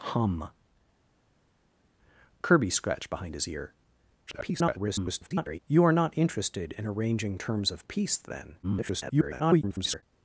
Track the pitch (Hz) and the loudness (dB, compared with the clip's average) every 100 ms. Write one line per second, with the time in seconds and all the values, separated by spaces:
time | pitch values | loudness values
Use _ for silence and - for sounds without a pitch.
0 | - 123 107 85 73 _ _ _ _ _ | 0 2 2 0 -6 _ _ _ _ _
1 | _ _ _ _ _ _ _ _ _ _ | _ _ _ _ _ _ _ _ _ _
2 | _ _ - _ - 170 98 - - - | _ _ -20 _ 6 6 6 0 -2 -4
3 | - - 85 73 - 76 71 _ _ _ | -4 -8 -6 -6 -6 -6 -10 _ _ _
4 | _ _ - - - 175 170 - 104 98 | _ _ -16 -10 -6 0 0 0 -2 -2
5 | 90 - - 190 - 80 _ 151 170 160 | -4 -6 -4 -4 -4 -10 _ 6 6 4
6 | 160 - 160 - - 98 80 - 107 101 | 2 2 0 0 -4 -4 -6 -4 -4 0
7 | 113 113 107 95 - 107 101 87 - - | 0 0 0 -4 -2 0 -2 -4 -6 -4
8 | 196 - - 67 - 80 92 98 - 95 | -2 -4 -6 -12 -12 -8 -2 0 0 -4
9 | 69 139 - 131 160 170 101 95 104 - | 0 2 2 0 4 4 2 -4 -4 -4
10 | _ _ | _ _